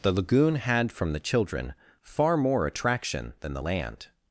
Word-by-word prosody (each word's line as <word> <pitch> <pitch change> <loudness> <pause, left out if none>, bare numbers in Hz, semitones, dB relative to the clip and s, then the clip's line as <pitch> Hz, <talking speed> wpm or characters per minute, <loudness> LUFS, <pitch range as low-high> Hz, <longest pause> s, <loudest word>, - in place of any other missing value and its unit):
The 100 - +3
lagoon 125 - +4
had 120 -3 +1
from 80 -4 -3
the 75 - -3
children 65 -4 -1 0.3
far 160 +3 +1
more 135 -2 +2
attraction 75 - -2
than 75 -3 -7
the 65 0 -7
land. 80 -4 -5
100 Hz, 165 wpm, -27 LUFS, -, 0.3 s, lagoon